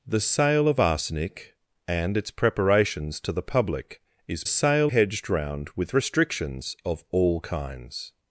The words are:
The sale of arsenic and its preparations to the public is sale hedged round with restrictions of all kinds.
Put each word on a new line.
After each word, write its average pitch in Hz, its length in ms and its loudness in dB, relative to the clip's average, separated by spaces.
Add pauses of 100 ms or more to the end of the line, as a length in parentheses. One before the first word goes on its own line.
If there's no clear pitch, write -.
The 107 140 0
sale 151 480 2
of 139 120 2
arsenic 80 760 -2 (320)
and 87 300 0
its 101 140 -4
preparations 101 880 2
to - 100 -4
the 85 120 -2
public 87 580 -2 (260)
is 85 160 -4
sale 147 480 2
hedged 110 420 2
round 73 480 -2
with 90 180 -2
restrictions 85 880 -2
of 85 260 -4
all 90 300 2
kinds. 67 720 -10 (180)